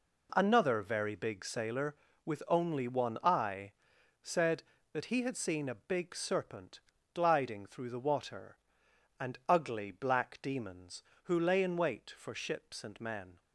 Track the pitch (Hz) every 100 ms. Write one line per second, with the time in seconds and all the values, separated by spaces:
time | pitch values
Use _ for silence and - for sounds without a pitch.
0 | _ _ _ - 196 240 156 110 98 110
1 | 104 104 113 98 - 120 113 123 147 -
2 | _ _ - 151 - 170 170 147 123 127
3 | 120 110 170 175 107 98 101 _ _ _
4 | _ _ - - 165 160 _ _ _ 156
5 | - 247 240 208 - 156 139 117 - 180
6 | 165 - - 180 - 107 95 - _ _
7 | _ - 170 156 127 104 98 - 123 120
8 | 135 143 - 101 101 - _ _ _ _
9 | _ _ 127 123 - 175 135 113 101 -
10 | 135 127 - - 139 135 101 90 90 -
11 | _ _ - 175 170 185 185 175 165 110
12 | - - - 113 - 156 _ - 110 101
13 | 113 107 92 90 _